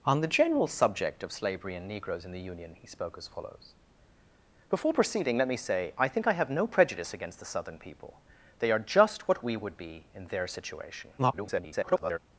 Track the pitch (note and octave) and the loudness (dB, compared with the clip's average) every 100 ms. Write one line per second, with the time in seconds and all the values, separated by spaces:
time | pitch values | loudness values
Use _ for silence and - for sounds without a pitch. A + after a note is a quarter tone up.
0 | - C#3+ D#3+ - E4 D4 E3 - A#2 F#2+ | 4 2 2 4 4 4 0 4 4 4
1 | E2+ - F2 - G#2 F#2 G2 F2+ F#2+ G#2 | -4 -4 -10 -4 -2 -2 -6 -8 -8 -8
2 | F#2+ E2+ F2+ F2+ F#2 E2+ E2+ - - - | -6 -6 -6 -10 -8 -10 -12 -16 -18 -8
3 | F2 E2+ - - - - - - _ _ | -8 -8 -12 -12 -12 -16 -20 -20 _ _
4 | - _ _ _ _ - _ F#3 D#4 D#4+ | -20 _ _ _ _ -20 _ 2 2 4
5 | - A3 C#3+ A#2+ C3 B2 - F#2+ F2 - | 2 2 0 2 2 0 -2 -2 -2 0
6 | C3 - F3+ E3 C3+ C#3+ A3 - F3 F2+ | 0 2 0 2 0 0 0 4 4 4
7 | E2+ F#2 F2 - F#2 F#2+ E2+ D#2+ - D2+ | -8 -8 -10 -10 -6 -6 -6 -12 -16 -16
8 | - - _ - - _ A#2 A2 A2 F#3+ | -18 -20 _ -20 -20 _ 2 2 6 8
9 | G#3+ - - A2+ A#2+ A2 G2+ D#2+ E2 D#2+ | 8 6 0 0 0 -4 -6 -10 -12 -14
10 | D#2 G2 F2+ F#2+ F2+ - - D#2 D#2+ - | -16 -16 -6 -4 -4 -6 -10 -12 -12 -14
11 | - - C3 - G2+ F#2 F2 G#2 - - | -16 0 0 0 -4 -4 -2 -4 0 0
12 | E2 E2 _ | 0 -6 _